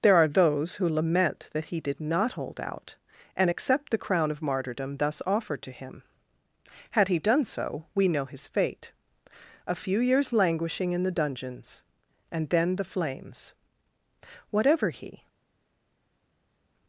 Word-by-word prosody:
There 200 -3 +8
are 165 -2 +8
those 155 0 +3
who 180 -4 +1
lament 165 +3 +1
that 155 +1 -2
he 170 - -4
did 140 -3 -4
not 165 +10 +1
hold - - -8
out, - - -8 0.4
and 190 -2 +4
accept 260 +11 +1
the 225 - +2
crown 165 -7 0
of 150 +1 -9
martyrdom 135 -1 -3
thus 150 +1 -1
offered 205 +4 -1
to - - -9
him. - - -13 0.9
Had 205 -5 +5
he 175 -4 +2
done 245 - +4
so 160 -7 -5
we 195 -1 +4
know 145 -5 0
his 135 -1 -9
fate - - -2 0.8
a 180 - 0
few 195 +4 -1
years' 255 +2 +3
languishing 175 -3 +1
in 175 +1 0
the 185 - 0
dungeons, 130 -6 -5 0.5
and 160 -3 -3
then 175 +2 +3
the 195 - -2
flames. 170 -7 -6 1.0
Whatever 275 +10 +3
he - - -13
170 Hz, 150 wpm, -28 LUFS, 150-195 Hz, 1.0 s, There